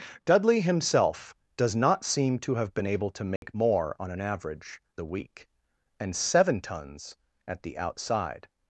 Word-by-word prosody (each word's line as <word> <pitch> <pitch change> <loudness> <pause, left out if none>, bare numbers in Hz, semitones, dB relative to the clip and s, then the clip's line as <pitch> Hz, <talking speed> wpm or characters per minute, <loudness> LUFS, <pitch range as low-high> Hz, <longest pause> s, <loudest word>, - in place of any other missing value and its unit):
Dudley 225 +3 +6
himself 175 -4 +2 0.2
does 120 -3 +1
not 130 +5 +3
seem 130 -3 +1
to 130 +2 -2
have 110 -5 -3
been 105 -1 -2
able 100 0 -2
to 100 +2 -10
make 95 +2 -7
more 115 +2 +1
on 95 -1 -8
an 90 +1 -8
average 100 -6 -7 0.2
a 85 - -7
week, 95 -3 -10 0.5
and 95 -4 -6
seven - - +4
tons 70 0 -12 0.3
at - - -9
the - - -11
outside. - - -4
105 Hz, 160 wpm, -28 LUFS, 95-130 Hz, 0.5 s, Dudley